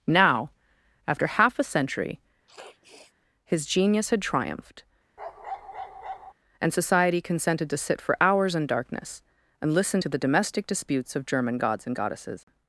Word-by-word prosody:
Now, - - +5 0.6
after - - 0
half 245 +4 +4
a - - +4
century, 150 - -3 1.3
his 160 -4 -1
genius 200 +7 +2
had 230 -3 +1
triumphed, - - -4 1.8
and 165 -1 +1
Society 180 0 +3
consented 165 -2 -1
to 145 - -2
sit - - -2
for - - 0
hours 190 0 +4
in 155 -2 -1
darkness 120 -1 -5 0.4
and 155 +1 0
listen 190 +2 +2
to 165 - -4
the 145 - -2
domestic 195 +9 +1
disputes 140 -10 -3
of 135 -2 -4
German 125 -3 -1
gods 110 -5 -2
and 125 - -5
goddesses. - - -7
165 Hz, 135 wpm, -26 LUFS, 140-190 Hz, 1.8 s, Now